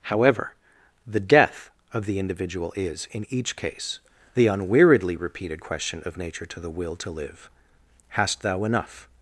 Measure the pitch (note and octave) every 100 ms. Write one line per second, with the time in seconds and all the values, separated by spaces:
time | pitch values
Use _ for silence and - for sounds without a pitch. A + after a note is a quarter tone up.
0 | - G#2 B2+ - - _ _ _ _ _
1 | - G#2+ F#2+ D3 A#2 - - _ _ A#2
2 | G2+ G2 F#2+ F2+ F2+ F2+ E2+ - F#2 D2+
3 | - G#2 G#2 B2+ A#2+ - E2 - - -
4 | _ _ _ - A2+ G2 F#2 A#2+ F3 B2
5 | F2+ E2 E2+ - F#2 D#2 - D#2+ - E2
6 | E2+ F2 E2+ - G2+ - E2+ D#2+ E2+ E2+
7 | - D#2 C#2+ - - _ _ _ _ _
8 | _ - G2+ - G#2 F#2 G#2+ A#2 - -
9 | - _